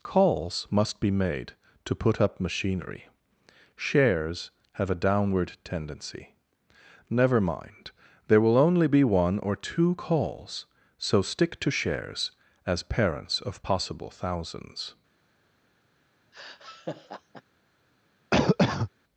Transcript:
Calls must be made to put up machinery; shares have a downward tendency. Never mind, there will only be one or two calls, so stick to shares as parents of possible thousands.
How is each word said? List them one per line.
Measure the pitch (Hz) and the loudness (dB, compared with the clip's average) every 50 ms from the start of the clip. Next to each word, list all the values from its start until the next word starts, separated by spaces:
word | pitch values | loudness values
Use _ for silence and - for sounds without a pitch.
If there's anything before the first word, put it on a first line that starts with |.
| _ | _
Calls | - - 190 196 180 101 80 80 87 - - - - | 0 4 4 4 4 4 0 -4 -6 -8 -10 -6 0
must | 104 101 107 - - _ | 2 2 2 0 -2 _
be | - 101 | 0 0
made | 98 98 95 90 73 65 60 - - _ _ _ _ _ _ | 2 2 0 0 -2 -4 -6 -10 -16 _ _ _ _ _ _
to | - 92 | -6 -6
put | - - 117 107 - | 0 0 0 2 4
up | 110 98 - - | 2 0 2 -4
machinery; | 92 85 - - - 98 95 90 - - 50 - - - _ _ _ _ _ _ _ - _ _ _ _ _ | -6 -6 -4 -4 -4 -2 -2 -4 -6 -8 -12 -14 -16 -20 _ _ _ _ _ _ _ -20 _ _ _ _ _
shares | - - - - 147 139 120 92 80 78 80 87 - - - _ _ _ _ _ | -10 -8 0 2 4 4 4 4 2 0 -4 -6 -8 -10 -14 _ _ _ _ _
have | - 101 92 | -4 -2 -2
a | 92 85 | 0 0
downward | 92 95 98 104 104 101 95 92 87 87 - _ _ | 2 2 2 2 2 2 2 0 0 -2 -6 _ _
tendency. | - 92 82 78 76 73 67 - - - - - _ _ _ _ _ _ _ _ _ _ _ _ - - - _ _ | -8 -8 -6 -6 -8 -12 -12 -14 -14 -14 -14 -16 _ _ _ _ _ _ _ _ _ _ _ _ -20 -20 -20 _ _
Never | 113 120 127 131 127 113 | 0 2 2 4 4 2
mind, | 98 87 76 50 - - - - _ - _ _ _ _ _ _ _ | 2 2 0 -4 -10 -18 -20 -20 _ -20 _ _ _ _ _ _ _
there | - 107 107 | 4 4 6
will | 110 113 117 | 6 6 6
only | 127 143 170 180 175 165 | 6 4 4 4 4 4
be | 143 135 139 143 | 4 4 4 4
one | 120 101 90 87 90 95 104 | 4 4 4 4 2 0 -2
or | - 101 101 | -2 -4 -4
two | - - - - - 170 175 180 | -4 -6 -8 0 0 2 2 0
calls, | - - - 170 151 113 - - - - - - - - _ _ _ _ _ _ | -2 -2 -2 -2 0 0 -4 -6 -10 -14 -14 -14 -14 -14 _ _ _ _ _ _
so | _ - - - 101 | _ -2 2 2 2
stick | 95 - - - 170 170 - _ | 2 0 0 -2 -2 -2 -2 _
to | - 151 | -4 -4
shares | 131 - - 95 76 62 - - - - - - _ _ _ _ _ _ _ | -2 -2 -2 -2 -4 -4 -6 -10 -8 -8 -8 -8 _ _ _ _ _ _ _
as | - 90 87 | -4 -4 -4
parents | - _ - - 110 90 76 62 - - - - | -4 _ -2 0 0 0 0 -4 -6 -6 -6 -6
of | - - - - | -6 -8 -10 -10
possible | - - 98 90 - - 80 73 60 55 | -2 -2 -2 -2 -2 -6 -10 -12 -12 -16
thousands. | - - - 92 87 87 80 - - - - - - - - - - _ _ _ _ _ _ _ _ _ _ _ _ _ _ _ _ _ _ _ _ _ _ _ _ _ _ _ _ - - - - _ - - - - - 165 - - _ _ - - _ _ _ 131 _ _ _ _ _ _ _ _ _ _ _ _ _ _ _ _ _ _ - - - - - - - - - - - - _ _ _ _ _ | -12 -8 -6 -6 -6 -6 -6 -10 -12 -14 -16 -16 -14 -14 -14 -14 -16 _ _ _ _ _ _ _ _ _ _ _ _ _ _ _ _ _ _ _ _ _ _ _ _ _ _ _ _ -20 -20 -20 -20 _ -20 -20 -20 -14 -14 -14 -14 -14 _ _ -20 -20 _ _ _ -20 _ _ _ _ _ _ _ _ _ _ _ _ _ _ _ _ _ _ 2 2 4 2 2 2 2 0 0 -4 -6 -6 _ _ _ _ _